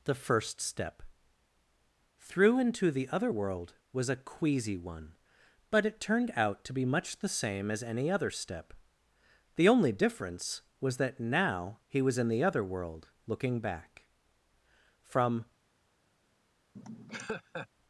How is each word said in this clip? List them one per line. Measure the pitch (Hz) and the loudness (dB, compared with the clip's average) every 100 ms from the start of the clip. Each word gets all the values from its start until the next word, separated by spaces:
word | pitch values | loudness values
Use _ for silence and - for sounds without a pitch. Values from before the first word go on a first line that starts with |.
The | - | -4
first | 131 - 113 - - | -4 2 0 0 -8
step | - - 85 - - - _ _ _ _ _ _ _ _ _ _ | -8 -6 -8 -8 -18 -18 _ _ _ _ _ _ _ _ _ _
through | - 175 208 254 | -8 6 6 8
into | 247 233 180 | 2 2 2
the | 135 - | 2 -2
other | 175 240 | 0 0
world | 110 98 92 87 _ _ | 0 -2 -2 -8 _ _
was | 131 123 | -4 -2
a | 127 | -2
queasy | - - 160 139 110 92 | -6 -2 2 2 0 -4
one, | 87 80 78 - _ _ _ _ _ | -6 -12 -14 -20 _ _ _ _ _
but | 214 | 2
it | 208 214 | 2 -4
turned | - 226 240 - | 0 0 0 2
out | 107 101 | 0 0
to | - | -6
be | 131 | -2
much | 127 147 - - | 2 0 -2 -6
the | 202 | -4
same | - 117 98 101 | -2 -2 0 -2
as | 107 | -2
any | 117 113 147 | -2 -2 0
other | 196 120 | 0 -2
step. | - - 85 - - _ _ _ _ _ _ _ - | -4 -8 -10 -10 -20 _ _ _ _ _ _ _ 4
The | 175 | 6
only | 247 139 | 8 4
difference | 101 226 - 92 87 - - _ _ | 4 0 0 -8 -8 -8 -10 _ _
was | 135 127 | -4 0
that | 131 123 | -4 -2
now | 117 147 190 92 90 110 _ | -2 0 0 -2 -6 -12 _
he | 139 | 2
was | 131 123 | 2 2
in | 117 | 2
the | 113 | 2
other | 180 143 | 2 2
world | 95 92 87 80 - _ - | -2 -4 -6 -10 -16 _ -8
looking | 110 127 120 | -4 -2 -2
back. | 107 85 - - _ _ _ _ _ _ _ _ _ _ | -2 -6 -10 -20 _ _ _ _ _ _ _ _ _ _
From | _ 131 123 117 113 _ _ _ _ _ _ _ _ _ _ _ _ - - - - 214 - 214 _ 170 131 _ | _ 0 0 0 -4 _ _ _ _ _ _ _ _ _ _ _ _ -20 -18 -18 -14 -12 -8 -10 _ -10 -10 _